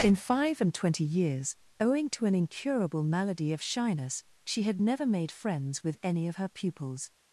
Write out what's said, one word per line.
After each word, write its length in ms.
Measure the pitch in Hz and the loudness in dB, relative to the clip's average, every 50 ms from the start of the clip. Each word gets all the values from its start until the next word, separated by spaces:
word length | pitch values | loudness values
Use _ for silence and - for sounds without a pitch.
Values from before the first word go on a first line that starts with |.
| - | 8
In 120 | 202 196 | 6 6
five 460 | 185 - - 247 269 294 311 311 - | 6 4 0 2 2 2 0 2 2
and 120 | 220 175 - | 2 2 2
twenty 300 | - - 175 156 - 160 | 2 2 2 2 2 0
years, 520 | 151 160 185 180 156 135 131 139 - - _ - - _ _ | 0 2 2 2 2 0 -2 -4 -6 -8 _ -18 -20 _ _
owing 300 | 214 240 269 302 302 294 | 2 2 2 2 0 -2
to 160 | - - 240 | -2 0 2
an 80 | 202 190 | 2 4
incurable 680 | 180 175 160 - - - 277 277 247 196 156 - 156 151 | 4 2 0 -2 -6 -2 0 0 0 0 0 0 0 0
malady 500 | 156 160 180 196 202 185 170 156 151 156 | 2 0 0 0 -2 -2 -2 -2 -2 -2
of 80 | 151 | -2
shyness, 640 | - - - 247 240 233 185 143 131 131 - - - - - _ _ | -4 -4 -2 -2 0 0 0 -2 -2 -6 -6 -8 -10 -14 -20 _ _
she 160 | - - 233 202 | -6 -4 -2 0
had 180 | 220 208 185 | 0 0 2
never 240 | 202 220 262 269 294 | 2 0 2 0 0
made 260 | 254 208 180 165 151 | 0 0 0 0 -4
friends 520 | - - - 220 175 143 135 139 139 - - | -6 -6 -4 -4 -2 -2 -4 -4 -6 -4 -4
with 160 | 160 156 - | -6 -6 -4
any 260 | - 185 170 165 165 | -4 -2 0 0 -2
of 100 | 170 165 | -2 -4
her 120 | - 190 | -4 -8
pupils. 640 | 190 _ - - 180 - - 147 131 131 135 - - _ _ _ _ | -8 _ -4 -4 -4 -4 -4 -8 -8 -6 -8 -10 -14 _ _ _ _